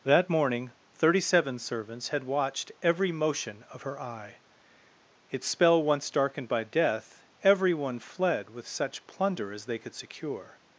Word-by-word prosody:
That 170 +7 +6
morning, 130 -7 +1 0.2
thirty 170 +4 +5
seven 155 -9 +3
servants 115 0 -6
had 145 -3 -2
watched 135 0 -2
every 175 +2 +3
motion 145 -9 -2
of - - -14
her 140 0 -7
eye; 110 -4 -11 0.9
its - - -5
spell 170 -2 +5
once 150 -1 +1
darkened 135 -3 0
by 115 0 0
death, 110 -1 -1 0.2
every 190 -2 +6
one 135 -6 -4
fled 180 - -1
with 120 +1 -13
such - - -5
plunder 185 - -2
as 105 +1 -10
they 115 -2 -3
could - - -13
secure. - - -9
140 Hz, 155 wpm, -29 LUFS, 120-170 Hz, 0.9 s, That